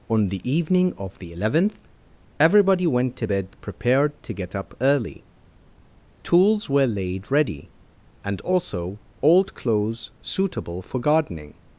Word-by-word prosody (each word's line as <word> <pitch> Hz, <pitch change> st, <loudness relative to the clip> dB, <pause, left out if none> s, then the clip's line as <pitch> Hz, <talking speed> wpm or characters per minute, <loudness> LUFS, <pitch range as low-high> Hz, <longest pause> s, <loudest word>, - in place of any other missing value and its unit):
On 110 Hz, -3 st, +2 dB
the 95 Hz, -1 st, -5 dB
evening 180 Hz, +5 st, +2 dB
of 95 Hz, -1 st, -8 dB
the 85 Hz, -3 st, -10 dB
eleventh, 115 Hz, -, 0 dB, 0.5 s
everybody 190 Hz, +3 st, +5 dB
went 125 Hz, -4 st, +1 dB
to 115 Hz, -, -2 dB
bed 100 Hz, -2 st, -3 dB
prepared 140 Hz, +4 st, 0 dB
to -, -, -6 dB
get 95 Hz, 0 st, -7 dB
up 95 Hz, -, -6 dB
early. 135 Hz, -3 st, 0 dB, 1.0 s
Tools 200 Hz, +2 st, +3 dB
were 135 Hz, -1 st, +3 dB
laid 95 Hz, -1 st, -4 dB
ready, 140 Hz, -, 0 dB, 0.5 s
and 100 Hz, -1 st, -4 dB
also 105 Hz, -, -2 dB, 0.2 s
old 175 Hz, +7 st, +4 dB
clothes 110 Hz, -1 st, -2 dB
suitable 135 Hz, -, -1 dB
for 130 Hz, -, -5 dB
gardening. 120 Hz, -, 0 dB
125 Hz, 130 wpm, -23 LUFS, -, 1.0 s, everybody